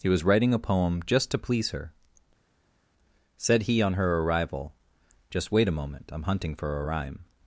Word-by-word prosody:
He 95 - 0
was 90 -4 +3
writing 105 +6 +5
a 115 - +3
poem 90 -4 0
just 130 +5 +2
to - - 0
please 115 -3 -1
her. 80 - -9 1.4
Said 115 -2 +3
he 115 +2 +2
on 95 -3 +2
her 90 -3 +1
arrival, 80 -3 -2 0.6
"Just - - -4
wait 110 +1 +5
a 80 -5 -1
moment, 70 -2 -10
I'm 80 +4 -7
hunting 85 -6 -2
for 75 -1 -5
a - - -4
rhyme". 75 -2 -6
85 Hz, 185 wpm, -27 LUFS, 80-105 Hz, 1.4 s, writing